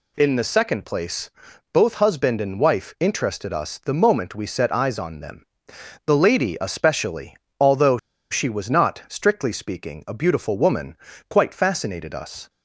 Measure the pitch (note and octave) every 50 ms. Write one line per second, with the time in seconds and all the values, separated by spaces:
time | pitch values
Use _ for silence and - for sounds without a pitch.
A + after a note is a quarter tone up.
0 | _ _ _ - D3 C#3+ C3+ B2 A2+ - - A3 A3+ - D3 G#2 - - - F#2
1 | E2+ E2+ - - - - _ _ - - - _ _ _ - E3 G#3 A#3 - -
2 | G#3 G#3+ E3+ C3+ C#3+ C3 A#2 G#2+ G#2 G2 F#2+ G2 C3+ D#3+ B2+ F#2+ - - - _
3 | E3 G3 G3+ - B2+ G2+ - - - G2 F2 D#2 D2+ - - - _ - C3+ D#3+
4 | G#3 A#3+ F#3 A#2 F2+ - - G2+ G#2 - - - B2 A#2 E2 A#2 C3+ C3+ A2 G#2+
5 | F#2 E2 D#2+ D2 D2 D2 - - _ _ _ _ _ - - - - - - _
6 | _ - D3 C#3+ D#3+ G#3+ C4 A3+ C3+ G2 D#2+ - F#2+ G2 - - - D#3+ D3 -
7 | - G2+ E2 D2+ C#2 - _ _ _ _ _ _ C#3+ C#3 C#3 C3+ D3 C#3 B2+ A2+
8 | _ _ _ _ _ _ - - - B2+ G#2+ G#2 F#2 G#2 C3+ E3+ D3+ G#2+ - -
9 | - _ - - - G3+ G#3 _ - A#2+ G2 - - - F#2+ E2+ - D#2+ D2 D#2
10 | - - A2 G#2+ D3+ F3 D3+ B2+ - - G#2 G2+ C#3 F#3 C#3+ E2 C#2+ C#2+ - _
11 | - - - - _ _ - G3+ D3+ - - - F#3+ F#3+ F#3 - - G#2+ F#2 E2+
12 | D#2+ D#2 - C#2+ D2 - - - - _ _ _